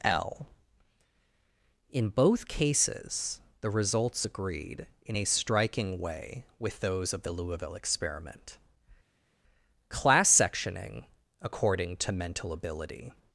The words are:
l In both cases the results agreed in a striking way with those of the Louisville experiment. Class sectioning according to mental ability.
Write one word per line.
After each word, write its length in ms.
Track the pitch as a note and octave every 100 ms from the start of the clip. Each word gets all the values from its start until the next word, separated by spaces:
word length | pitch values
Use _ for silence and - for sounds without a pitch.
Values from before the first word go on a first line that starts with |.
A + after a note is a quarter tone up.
l 440 | A2 E2 F2+ - D3 - _ _ _ _ _ _ _ _ _ _ _ _ _
In 180 | C3+ G#2+
both 380 | A2+ D#3 A#3 -
cases 920 | - D3 C#3+ - - - - - - - _
the 80 | A2
results 560 | G#2+ G2+ A2+ A#2+ -
agreed 640 | - - F#2+ D#2 D2+ - - _ -
in 120 | G#2+
a 80 |
striking 720 | G2+ - - G#2+ A2+ - G2 F#2
way 460 | E2+ D#2 - B2+ - _
with 200 | G#2+ -
those 320 | G2+ F#2+ F2+
of 120 | F#2
the 80 | F2+
Louisville 420 | F2 F2 E2+ D#2
experiment. 840 | F2+ - - E2+ D2 D#2+ - - - _ _ _ - _ _ _ _ _ _ _ _ _
Class 420 | - C#3 C#3+ G3+
sectioning 760 | - F2+ - G2+ F#2 G2 A2+ - _ _ _
according 560 | - - A2 F#2 F2 F2+
to 140 | -
mental 420 | F#2+ E2+ F2+ F#2
ability. 600 | D#2+ E2 D#2 D#2 - B2 - _